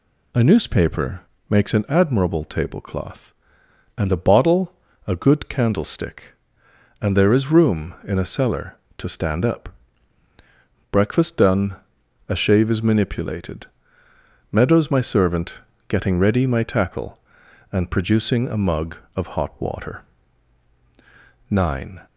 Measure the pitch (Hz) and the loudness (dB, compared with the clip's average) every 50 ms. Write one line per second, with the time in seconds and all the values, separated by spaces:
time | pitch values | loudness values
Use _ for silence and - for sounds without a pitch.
0 | _ _ _ _ _ _ - 117 113 135 208 240 - - - 98 85 78 - - | _ _ _ _ _ _ 0 2 6 6 6 4 4 2 2 2 2 2 0 -4
1 | 69 64 90 87 _ _ _ _ _ _ 107 104 104 - - 110 104 - 139 170 | -6 -6 -6 -12 _ _ _ _ _ _ 0 0 2 2 -2 -2 -2 0 0 0
2 | 185 151 131 101 92 87 98 80 78 _ - 82 73 - - 50 - - - 73 | 2 2 2 0 0 0 -2 -4 -6 _ -4 -4 -4 -4 -6 -12 -12 -10 -10 -10
3 | - - - - - - _ _ _ _ _ _ _ _ _ _ _ _ _ - | -10 -10 -14 -18 -20 -20 _ _ _ _ _ _ _ _ _ _ _ _ _ -4
4 | 104 92 92 87 - 95 98 117 139 165 170 185 185 - _ _ _ _ _ _ | -2 -2 -2 0 2 4 4 4 4 4 2 2 0 -4 _ _ _ _ _ _
5 | _ - 95 85 - 139 147 143 - _ - - 120 113 104 82 73 - - - | _ -6 -6 0 2 2 2 2 0 _ -4 -2 -2 -2 -2 -4 -4 -4 -4 -6
6 | - - - - - - _ _ _ _ _ _ _ _ _ _ _ _ _ _ | -6 -10 -10 -18 -20 -20 _ _ _ _ _ _ _ _ _ _ _ _ _ _
7 | - 104 98 98 98 101 113 135 131 135 156 165 170 127 90 78 78 85 - - | -4 0 2 4 4 4 4 2 2 4 4 4 4 4 0 -2 -6 -10 -14 -16
8 | - - 101 95 92 - - - 135 120 87 71 - 90 - _ _ _ _ - | -8 -4 -2 -2 0 -2 -2 0 0 0 -2 -4 -6 -12 -18 _ _ _ _ -10
9 | - 92 - - 90 80 76 85 101 120 - - _ - - _ _ _ _ _ | -8 -8 -6 -4 -4 -4 -2 -2 -2 -2 -4 -6 _ -18 -20 _ _ _ _ _
10 | _ _ _ _ _ _ _ - _ _ _ _ _ _ _ _ _ _ - 101 | _ _ _ _ _ _ _ -20 _ _ _ _ _ _ _ _ _ _ 0 0
11 | 104 - - - 165 - - - 107 95 92 98 101 98 92 - _ _ _ _ | 0 2 2 0 0 0 2 2 2 4 4 2 -2 -4 -6 -12 _ _ _ _
12 | _ _ _ _ _ - 95 - - - 104 104 110 110 113 110 113 110 110 107 | _ _ _ _ _ -6 -4 -2 2 2 4 4 4 2 -2 0 0 2 2 2
13 | 101 - - - 82 - 80 85 - - - 117 - _ _ _ _ _ _ _ | 0 -2 -4 -8 -8 -8 -8 -10 -10 -14 -16 -16 -16 _ _ _ _ _ _ _
14 | _ _ _ _ _ _ _ _ _ _ - 107 123 135 165 165 151 - 143 131 | _ _ _ _ _ _ _ _ _ _ 2 2 4 6 4 2 4 2 0 0
15 | 120 - - 107 92 85 87 85 85 - - - _ _ _ _ _ _ - 98 | 0 2 2 2 2 2 0 -2 -4 -6 -12 -18 _ _ _ _ _ _ -4 -2
16 | - 104 90 87 95 107 120 123 131 131 120 113 113 - - 113 95 87 - - | 0 0 2 2 2 2 2 2 0 0 0 -2 -2 -2 -2 -2 -2 -2 -4 -10
17 | 58 - - _ _ _ _ _ _ - - _ _ _ - 95 87 - - 101 | -10 -10 -14 _ _ _ _ _ _ -20 -20 _ _ _ -4 -4 -4 -2 -2 -4
18 | 90 - 107 113 - - 131 117 123 135 - 107 98 92 82 78 82 85 - - | 0 2 0 0 0 -2 -2 -2 -2 -4 -4 -2 -2 -2 -2 -2 -4 -8 -10 -16
19 | _ _ _ 95 87 - - 87 73 - - - - - - - - - - - | _ _ _ -8 -8 -6 -6 -6 -6 -6 -8 -10 -8 -8 -8 -10 -12 -12 -14 -14
20 | _ _ _ _ _ _ _ _ _ _ _ _ _ _ _ _ _ _ _ _ | _ _ _ _ _ _ _ _ _ _ _ _ _ _ _ _ _ _ _ _
21 | _ _ _ - _ _ _ _ _ _ 104 98 90 - 69 67 123 - 95 87 | _ _ _ -20 _ _ _ _ _ _ 0 0 0 0 -2 -6 -8 -12 -16 -20
22 | - _ _ | -20 _ _